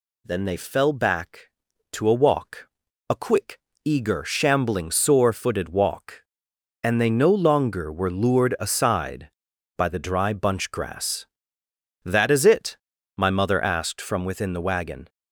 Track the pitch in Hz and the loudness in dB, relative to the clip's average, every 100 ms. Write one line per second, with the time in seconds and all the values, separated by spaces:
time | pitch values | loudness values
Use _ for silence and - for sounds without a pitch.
0 | _ _ - 90 98 85 - 135 143 139 | _ _ -8 -4 -4 -6 -4 0 0 0
1 | 110 87 85 - _ _ _ _ _ - | -2 -2 -6 -20 _ _ _ _ _ -2
2 | 107 120 143 82 - - - _ _ _ | 2 4 4 4 -4 -20 -20 _ _ _
3 | _ - - 220 - - _ _ 147 147 | _ -6 0 0 0 -20 _ _ -2 -2
4 | 107 85 - - 147 139 120 95 82 - | 0 -4 -4 -2 2 2 2 -2 -2 -2
5 | - 135 123 107 123 101 80 92 98 - | 4 6 4 2 -2 -2 -2 0 0 0
6 | - - _ _ _ _ _ _ 117 117 | -16 -20 _ _ _ _ _ _ -2 0
7 | 117 113 156 208 165 147 131 92 76 80 | 2 4 4 4 4 2 0 -2 -8 -4
8 | 92 90 120 127 123 120 104 - 120 98 | -4 0 2 4 2 -2 -4 0 0 0
9 | 67 62 - _ _ _ _ - 87 87 | -4 -12 -18 _ _ _ _ -4 -4 -2
10 | 82 92 101 101 101 92 - - 71 - | -2 -2 0 0 -2 -2 -6 -8 -8 -8
11 | - - - _ _ _ _ _ _ _ | -8 -8 -12 _ _ _ _ _ _ _
12 | 90 104 113 143 180 226 - - _ _ | -2 0 2 4 4 4 -2 -14 _ _
13 | _ - 95 95 98 95 98 85 80 - | _ 0 2 2 2 2 0 -2 -4 -10
14 | - 98 92 92 101 87 90 90 85 67 | -6 -4 -4 -4 -4 -4 -2 -2 -4 -12
15 | 71 _ _ | -16 _ _